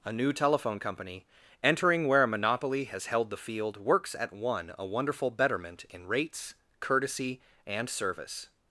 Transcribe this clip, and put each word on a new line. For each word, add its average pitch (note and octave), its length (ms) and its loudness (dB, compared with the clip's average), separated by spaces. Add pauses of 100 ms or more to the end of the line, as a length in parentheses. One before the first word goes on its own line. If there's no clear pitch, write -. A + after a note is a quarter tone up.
A G#2+ 100 -4
new C3 200 2
telephone C#3+ 460 2
company, F#2+ 480 -8 (340)
entering E3 460 4
where C3+ 160 8
a B2 40 6
monopoly B2 580 0
has G2 200 -8
held A#2 240 0
the G2+ 80 -4
field, G#2+ 400 -4
works C3 380 2
at - 180 -4
one G2+ 460 -2
a F#2+ 60 -4
wonderful B2+ 440 0
betterment G#2 640 0
in F2+ 160 -14
rates, C3+ 480 -2 (240)
courtesy, C3 600 0 (280)
and G#2+ 200 -4
service. F2+ 640 -4 (200)